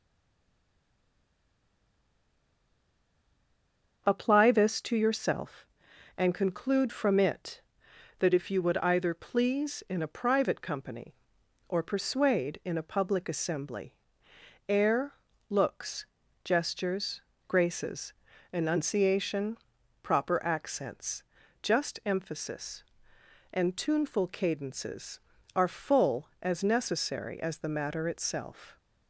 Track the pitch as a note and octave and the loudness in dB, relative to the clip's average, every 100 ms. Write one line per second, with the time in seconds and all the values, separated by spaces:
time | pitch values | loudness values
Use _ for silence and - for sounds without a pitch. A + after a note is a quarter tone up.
0 | _ _ _ _ _ _ _ _ _ _ | _ _ _ _ _ _ _ _ _ _
1 | _ _ _ _ _ _ _ _ _ _ | _ _ _ _ _ _ _ _ _ _
2 | _ _ _ _ _ _ _ _ _ _ | _ _ _ _ _ _ _ _ _ _
3 | _ _ _ _ _ _ _ _ _ _ | _ _ _ _ _ _ _ _ _ _
4 | - G3 - G#3 A3+ A3 G#3 - - A3+ | 0 0 4 6 8 6 2 0 -2 0
5 | A3 A3 - C#3+ - - _ _ _ - | 0 0 -2 -2 -4 -14 _ _ _ -20
6 | - - F3+ F3+ G3 F#3 C4 C4+ B3+ - | -20 0 0 2 -2 -2 0 2 2 0
7 | G#3 G3 F#3+ - - - _ _ _ - | 2 4 4 0 -12 -18 _ _ _ -20
8 | - _ F3+ F3+ - F#3+ F3 F3 F3+ F3+ | -20 _ 4 4 2 0 2 2 2 2
9 | F3 E3 - A#3+ B3 C4+ D4 - - F#3 | 0 -4 -2 0 2 0 -4 -6 -6 -4
10 | D#3 - A#3+ C4+ A#3 - - C#3+ C3 A2+ | -4 -2 0 2 2 -2 -4 -6 -6 -10
11 | - _ _ _ _ _ _ F3 D#3+ G3+ | -12 _ _ _ _ _ _ -4 -2 -4
12 | - B3+ C#4+ G#3 C3 E3 F3+ E3 D#3 G3 | -4 0 2 2 -2 -6 -4 -4 -2 -2
13 | F#3+ F#3+ F3+ D3+ - D3+ C#3 A2 D2+ _ | 0 0 -2 -6 -4 -4 -6 -8 -10 _
14 | _ _ _ - - _ - G3+ G#3+ A#3 | _ _ _ -20 -20 _ -2 2 4 2
15 | C#4+ _ _ _ _ G3+ E3+ _ - - | -2 _ _ _ _ 2 2 _ -12 -12
16 | - _ _ _ - F3 E3 - F3+ F#3+ | -14 _ _ _ 0 0 0 -4 -4 -4
17 | - - _ _ _ F#3 F3 - - - | -6 -10 _ _ _ 2 2 0 -8 -8
18 | - _ _ - _ F3+ D#3+ E3+ - G#3 | -14 _ _ -20 _ -2 0 0 0 2
19 | F#3+ G3 - G3+ G#3 A3+ _ _ _ _ | 4 2 0 -4 -4 -6 _ _ _ _
20 | - D3+ - F3 E3+ D#3 - - C3 - | 0 0 2 -2 0 -2 -4 -8 -8 -8
21 | - - _ _ _ _ - A#3 C#4+ - | -10 -10 _ _ _ _ 0 0 0 -6
22 | G#3+ F#3+ - - - G#2+ - - _ _ | -2 -2 -4 -10 -8 -10 -12 -16 _ _
23 | - - - - _ F#3 F3+ F#3 - D4+ | -20 -20 -20 -20 _ 0 0 0 0 0
24 | D4 G#3+ F3+ - F3+ D3+ C#3 - - - | 0 0 -2 0 -2 0 -6 -8 -8 -10
25 | - - _ _ - - F3+ - - C#4 | -14 -18 _ _ -6 0 0 -2 2 4
26 | E3 A#2+ - _ F#3 E3+ G3 A#3 - E3 | 6 2 -4 _ -4 0 2 0 0 -4
27 | - C3 G#2+ - E3 D#3 D#3 D3+ D3 D#3+ | -4 -6 -6 -6 -6 -6 -6 -4 -4 -4
28 | E3 - - D3+ A#2+ - - - _ _ | -4 -4 -6 -6 -8 -14 -20 -20 _ _